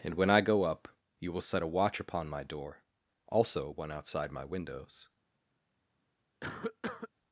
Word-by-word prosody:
And 85 - -4
when 95 +2 +5
I 105 +1 +10
go 105 -1 +5
up 80 - -1 0.3
you 90 +1 -5
will 90 +1 -3
set 95 - +2
a 85 - -1
watch 95 +5 +2
upon 85 -2 -4
my 70 -1 -6
door 75 -3 -10 0.5
also - - +3
one 75 - -8
outside 75 0 -2
my 70 -2 -8
windows." 90 +5 -8
85 Hz, 150 wpm, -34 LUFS, 75-95 Hz, 0.5 s, I